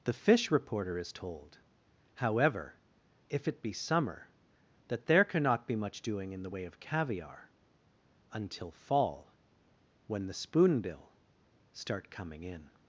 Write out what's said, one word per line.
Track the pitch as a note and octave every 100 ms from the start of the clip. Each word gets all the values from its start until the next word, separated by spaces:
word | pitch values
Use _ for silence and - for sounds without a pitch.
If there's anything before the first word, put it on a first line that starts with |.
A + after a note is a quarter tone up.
The | -
fish | A#2+ - A#3 -
reporter | D3 - G#2+ F#2 F2
is | F2
told, | - F2+ D#2+ D2 - _ _ _ _ _
however, | - A#2+ A2 D3+ G2+ C#2 - _ _ _ _ _
if | C#3+ -
it | -
be | A2+
summer, | - - E3 A#2+ D2+ - _ _ _ _ _ -
that | A#2
there | - E3
cannot | G3+ E3+ C#3+ A#2+ -
be |
much | A2+ G#2 -
doing | - G2+ F#2+
in | F#2+
the | F#2
way | F#2+
of | F2+ -
caviar | - D#3 D3 F#2+ D#2 C2+ - _ _ _ _ _ _ _ _
until | A2 G2+ - F2
fall, | - - C#3+ G#2+ C#2 - _ _ _ _ _ _ _ -
"when | G#2 F#2+
the |
spoonbill | - - D#3 F#3 C#3 F#2 D2 - _ _ _ _ _ _
start | - - G2+ -
coming | - F2 D2+
in." | F2+ F2 D2 _